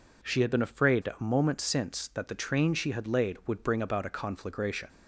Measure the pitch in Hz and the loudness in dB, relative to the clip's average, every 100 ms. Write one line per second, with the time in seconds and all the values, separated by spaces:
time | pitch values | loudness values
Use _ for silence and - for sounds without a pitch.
0 | _ - - 131 120 120 113 - 143 123 | _ -16 -4 2 2 2 0 4 4 4
1 | 101 - 110 127 151 143 - 143 92 - | 0 -4 0 2 2 0 -2 -2 -2 -6
2 | - - - 104 - 139 160 160 151 117 | -8 -8 -8 -8 -2 2 2 2 -2 -4
3 | 107 123 107 87 - 110 - 113 107 104 | -2 0 0 -2 -6 -2 0 0 0 -2
4 | 95 - 104 98 92 98 104 - - - | -4 -6 -6 -6 -8 -4 -4 -4 -12 -20